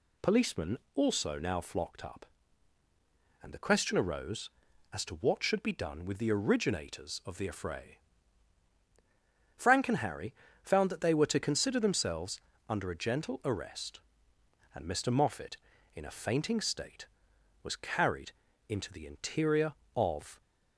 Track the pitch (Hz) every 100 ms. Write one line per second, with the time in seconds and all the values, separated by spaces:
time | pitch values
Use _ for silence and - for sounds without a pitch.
0 | _ _ - 226 233 - 80 110 _ -
1 | 277 - 85 73 87 90 - 95 82 -
2 | 62 - - _ _ _ _ _ _ _
3 | _ _ _ _ - - - 202 - 202
4 | 95 71 69 110 - _ _ _ _ -
5 | - 78 131 - - 214 - 185 78 73
6 | 87 101 113 104 110 240 147 90 71 -
7 | - - - 92 98 - 92 67 65 -
8 | _ _ _ _ _ _ _ _ _ _
9 | _ _ _ _ _ - 233 269 262 190
10 | 101 71 101 - - - - 196 190 170
11 | 170 156 147 147 - 147 269 247 208 175
12 | 95 82 90 - _ _ - 107 92 82
13 | 113 131 160 262 147 98 64 - - -
14 | _ _ _ _ _ _ _ - 78 90
15 | - 127 147 - - - _ _ _ -
16 | 73 - 104 127 160 226 - - 64 -
17 | - _ _ _ _ _ - - - -
18 | 160 69 67 _ _ _ - 101 - 82
19 | 73 73 - - 156 151 156 - _ -
20 | 95 76 - - _ _ _